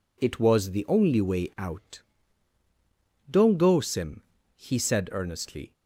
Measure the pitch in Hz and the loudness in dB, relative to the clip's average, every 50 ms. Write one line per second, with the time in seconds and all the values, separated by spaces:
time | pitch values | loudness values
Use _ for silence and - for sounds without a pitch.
0 | _ _ _ _ 127 123 - - 113 113 113 110 95 98 92 104 98 - 175 220 | _ _ _ _ -4 -4 -2 2 2 4 4 4 0 -2 -4 -6 -2 0 2 2
1 | 208 175 127 110 98 92 95 90 90 - _ - 95 92 80 - _ _ - - | 2 2 2 2 0 0 -2 -2 -4 -6 _ -10 -10 -10 -10 -10 _ _ -20 -20
2 | _ _ _ _ _ _ _ _ _ _ _ _ _ _ _ _ _ _ _ _ | _ _ _ _ _ _ _ _ _ _ _ _ _ _ _ _ _ _ _ _
3 | _ _ _ _ _ - 135 190 220 226 202 156 170 185 185 156 - - - 101 | _ _ _ _ _ 0 2 4 4 4 4 4 4 4 4 2 0 -2 -6 -6
4 | 85 78 - - _ _ _ _ _ _ _ _ - - 131 117 - - 127 104 | -6 -6 -10 -16 _ _ _ _ _ _ _ _ -6 -4 -4 -2 0 0 -2 -2
5 | 95 - - 98 92 87 82 - - - - 76 67 - _ _ _ | -2 -4 -6 -6 -6 -6 -8 -10 -12 -12 -12 -14 -14 -14 _ _ _